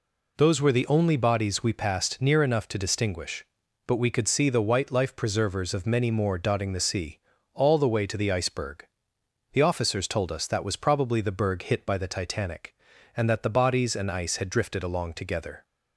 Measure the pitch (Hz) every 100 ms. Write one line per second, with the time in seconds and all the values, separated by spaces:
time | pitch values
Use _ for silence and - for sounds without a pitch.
0 | _ _ _ - 151 139 143 123 131 151
1 | 170 147 117 117 104 98 117 107 104 92
2 | - - 135 156 143 113 - 104 95 -
3 | 113 85 73 - - _ _ _ - 117
4 | 120 - 110 - 143 120 104 123 139 127
5 | 131 - 113 101 107 95 90 101 101 120
6 | 120 110 104 92 104 101 98 92 - 104
7 | 76 - _ _ _ - 139 156 139 110
8 | 101 101 104 92 - - 71 73 - _
9 | _ _ _ _ _ 131 156 - 120 104
10 | - 107 90 80 - 104 98 - - 147
11 | 127 117 104 95 101 92 - 120 - 98
12 | 92 - 90 - 92 80 - _ _ -
13 | - - 117 110 113 113 127 127 123 110
14 | 98 90 87 - 95 120 101 95 90 90
15 | 85 82 95 85 76 73 _ _ _